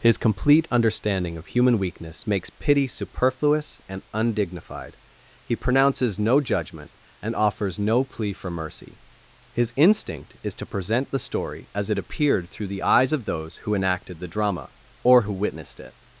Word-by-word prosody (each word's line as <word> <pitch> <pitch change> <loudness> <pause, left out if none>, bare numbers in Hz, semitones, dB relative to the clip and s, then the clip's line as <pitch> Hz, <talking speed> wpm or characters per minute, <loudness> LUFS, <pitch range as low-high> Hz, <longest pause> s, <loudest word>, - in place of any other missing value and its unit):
His 115 0 +5
complete 145 +9 +4
understanding 105 -7 +1
of 80 - -11
human 125 +1 +3
weakness 85 -1 -6
makes 100 -4 -1
pity 145 -2 +2
superfluous 130 +8 0
and 95 0 -7
undignified. 105 -6 -3 0.5
He 120 - 0
pronounces 130 -4 +2
no 115 +7 +4
judgment 140 - -3 0.3
and 115 +2 -3
offers 105 -3 0
no 110 +5 +2
plea 110 -6 -4
for 95 - -8
mercy. 80 -2 -8 0.6
His 120 0 0
instinct 175 - +2
is - - -4
to - - -6
present 110 +8 -2
the 135 - 0
story - - -4
as 100 +1 -1
it 105 - +1
appeared 95 - 0
through 105 -3 -7
the 100 -1 -5
eyes 130 +4 +4
of 135 -8 -1
those 80 -1 -4
who 105 - -2
enacted 90 -3 -1
the 90 - -6
drama 100 +1 -2 0.3
or 125 0 +8
who 105 -1 -4
witnessed 100 +2 -5
it. - - -13
105 Hz, 165 wpm, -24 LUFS, 95-125 Hz, 0.6 s, or